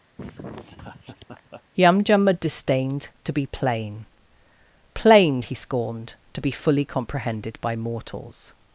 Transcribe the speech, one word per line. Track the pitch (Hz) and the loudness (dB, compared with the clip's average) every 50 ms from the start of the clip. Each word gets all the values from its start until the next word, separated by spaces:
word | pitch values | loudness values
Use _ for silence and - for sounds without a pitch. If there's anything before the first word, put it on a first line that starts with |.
| _ _ _ - - - - - - - - - - - - - - - - - - - 113 _ - _ 120 - _ _ - 120 _ _ _ | _ _ _ -16 -16 -14 -14 -14 -16 -14 -14 -16 -18 -20 -20 -18 -18 -18 -20 -20 -20 -20 -20 _ -18 _ -20 -20 _ _ -20 -20 _ _ _
Yamjamma | - 180 170 180 202 208 220 214 196 202 202 185 - | 6 6 6 6 6 4 4 4 4 6 4 2 2
disdained | - - - - - - 135 131 131 135 135 143 - - _ _ _ | 0 2 2 2 2 2 0 0 0 -2 -4 -4 -6 -10 _ _ _
to | - 139 | -4 -2
be | 151 139 | -2 -4
plain | - - - - 127 120 113 110 104 104 110 107 _ _ _ _ _ _ _ _ _ _ _ _ _ _ _ _ _ _ | -4 -6 -2 -2 -2 0 -2 -6 -8 -10 -12 -14 _ _ _ _ _ _ _ _ _ _ _ _ _ _ _ _ _ _
plain; | - - 220 226 208 185 156 135 127 | 2 6 8 8 8 8 6 0 -2
he | 117 - 127 | -4 -4 -2
scorned | - - - 139 123 113 117 117 113 113 - - _ _ _ | -2 -2 0 -2 -4 -2 -4 -6 -8 -12 -14 -16 _ _ _
to | _ - | _ -4
be | - 143 | -4 -4
fully | - - - 160 143 143 143 | -6 0 2 2 2 2 0
comprehended | - - 139 120 - - 131 107 123 113 110 104 113 - - | -2 -4 -6 -4 -4 -6 -4 -4 -4 -4 -4 -6 -8 -10 -6
by | - 117 117 | -4 -4 -4
mortals. | 113 113 117 117 113 117 - - - - 117 - - - - - _ _ _ | -4 -4 -4 -6 -6 -8 -10 -12 -12 -12 -10 -8 -6 -6 -8 -8 _ _ _